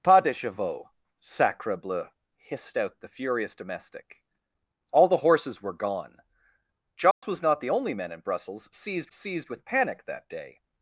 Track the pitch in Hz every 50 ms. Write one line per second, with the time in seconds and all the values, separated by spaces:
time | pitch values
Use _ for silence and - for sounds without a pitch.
0 | - 180 190 190 - 151 123 - - 117 98 101 101 87 76 - - - _ _
1 | _ _ _ _ - - - - 143 104 92 - - 113 98 90 80 95 92 87
2 | 80 - _ _ _ _ _ _ _ - 151 127 - - - 123 107 95 _ _
3 | - - _ - 131 131 123 117 107 92 - - 92 92 92 85 - - - -
4 | _ _ - _ _ _ _ _ _ _ _ _ _ _ _ _ _ _ - 147
5 | 180 175 185 135 135 165 165 151 - 139 110 - 98 98 90 - 104 101 98 92
6 | 76 57 _ - _ _ _ _ _ _ _ _ _ _ _ _ _ _ _ -
7 | - 180 - _ - 220 185 - 165 156 147 - 127 123 143 254 277 208 127 98
8 | 90 85 82 82 _ 98 92 87 - - 98 107 - - - - - 214 190 175
9 | 151 - - - - 202 185 165 139 - 120 - _ - 240 269 247 151 90 -
10 | _ - 71 - _ _ 85 80 73 64 - _ _ _ _ _